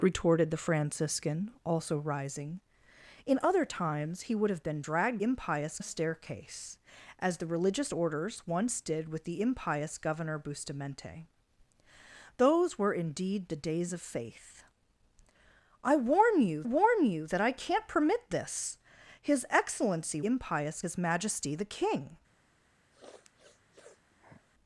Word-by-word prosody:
retorted 170 -3 +4
the 160 - -1
Franciscan, 155 +3 -1
also 160 -1 0
rising. 145 +3 -5 0.6
"In 270 -1 +4
other 340 -1 +5
times 155 - -3
he 235 - -2
would 215 0 +2
have 180 -7 -3
been 150 -2 -4
dragged 170 - +1
impious 160 - -1
a 200 - -8
staircase 165 -6 -6 0.4
as 185 -3 -1
the 175 - -5
religious 190 - 0
orders 170 +6 -2
once 185 +9 0
did 160 -1 -4
with 160 0 -8
the 170 +3 -6
impious 160 - -1
Governor 155 -1 -3
Bustamente. 145 +1 -9 1.1
Those 320 +7 +5
were 205 0 +2
indeed 185 +4 -3
the 160 - -5
days 170 +3 -3
of 175 - -8
faith." 115 -2 -10 1.2
"I 285 +5 +6
warn 310 - +6
you 155 -7 0
warn 325 - +5
you 160 -7 -1
that 180 +4 0
I 235 +5 +4
can't 385 - -1
permit 380 +8 +2
this! - - -3 0.4
His 290 -3 +2
Excellency 175 - +2
impious 160 - -1
his 180 +1 -5
Majesty 175 -3 0
the 210 - -4
King!" 380 - -3
175 Hz, 125 wpm, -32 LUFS, 155-235 Hz, 1.2 s, I